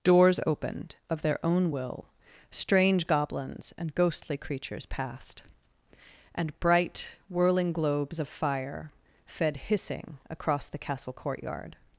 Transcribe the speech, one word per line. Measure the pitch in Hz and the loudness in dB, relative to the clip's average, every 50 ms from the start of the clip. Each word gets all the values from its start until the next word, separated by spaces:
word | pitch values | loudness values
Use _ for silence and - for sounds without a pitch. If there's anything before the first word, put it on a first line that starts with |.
| _ | _
Doors | 185 180 180 180 185 180 180 - | 6 8 8 8 6 6 4 0
opened | - 151 - - - - - - - - _ _ _ | -2 -2 -2 -4 -6 -6 -8 -10 -12 -14 _ _ _
of | 165 156 | -6 -2
their | - 156 147 - - | 0 -2 -2 0 0
own | 165 170 180 185 170 | 0 2 2 2 0
will, | 147 135 127 123 - - - _ _ _ _ - - - _ _ | 0 -4 -6 -6 -8 -10 -12 _ _ _ _ -20 -20 -20 _ _
strange | - - - - 196 190 185 190 196 180 156 | -8 -6 0 2 4 6 6 6 4 2 2
goblins | - 160 147 147 - - 143 135 139 - - - - - - | 2 2 0 0 -2 -4 -6 -6 -6 -10 -12 -12 -14 -10 -8
and | 170 156 - | -8 -4 2
ghostly | - 175 175 160 - - - 147 139 | 2 2 2 2 -2 -6 -6 -6 -6
creatures | - - 147 127 - - 107 113 - | -4 -8 -8 -8 -6 -8 -10 -10 -6
passed, | _ - - 131 127 127 123 - - - - - - - _ _ _ _ _ _ _ - _ - - - - _ _ - | _ -4 -4 -4 -6 -6 -12 -12 -14 -14 -14 -16 -20 -20 _ _ _ _ _ _ _ -20 _ -20 -20 -20 -20 _ _ -4
and | - 165 156 - _ | -4 -4 -4 -4 _
bright, | - 170 175 175 180 - - - - - - _ _ _ | 4 6 6 6 4 2 -4 -8 -8 -8 -14 _ _ _
whirling | 180 175 180 180 180 185 180 175 | 2 4 4 6 6 4 2 2
globes | 160 165 156 147 147 147 143 139 - 160 | 2 2 2 2 2 2 0 -2 -2 -6
of | 147 - | -6 -6
fire | - - - 143 139 135 131 135 151 156 156 147 _ _ _ _ _ _ _ | -4 -2 -2 0 0 -2 -4 -6 -8 -10 -10 -12 _ _ _ _ _ _ _
fed | - - - 165 156 147 | -20 -4 -2 -2 -2 -2
hissing | - - - 214 196 - - - - - - - - _ _ | -4 -2 -2 -2 -2 0 -6 -8 -8 -8 -12 -14 -16 _ _
across | - _ - - 147 139 - - | -12 _ 0 0 0 0 -2 -8
the | - - | -10 -10
castle | - - 139 131 - 170 | -6 -6 -6 -6 -6 -10
courtyard. | - - - 147 131 - - - - - - - - _ _ _ _ | -12 -6 -6 -6 -6 -6 -6 -8 -8 -8 -10 -12 -16 _ _ _ _